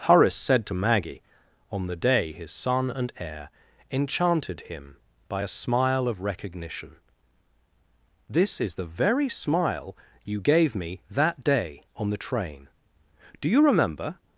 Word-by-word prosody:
Horace - - +7
said 125 -5 +3
to 100 - -4
Maggie 95 -1 0 0.5
on 95 -2 -4
the 90 0 -5
day 120 -3 +2
his 80 0 -10
son 130 +8 0
and 125 -1 -4
heir 75 -4 -10 0.4
enchanted 140 - 0
him 70 -4 -13 0.3
by 100 0 -3
a 100 -1 -2
smile 130 +1 +1
of 110 -6 -3
recognition. 90 -4 -7 1.3
"This 185 +6 +4
is 90 -6 -1
the 90 - -6
very 230 - +1
smile 170 - 0 0.3
you 105 0 -5
gave 155 - +4
me 90 -3 -6
that 155 0 +1
day 120 - 0
on 105 -1 -2
the 105 - -4
train. 75 - -5 0.7
Do - - -1
you 265 +8 +5
remember 185 - +3
105 Hz, 140 wpm, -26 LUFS, 90-140 Hz, 1.3 s, Horace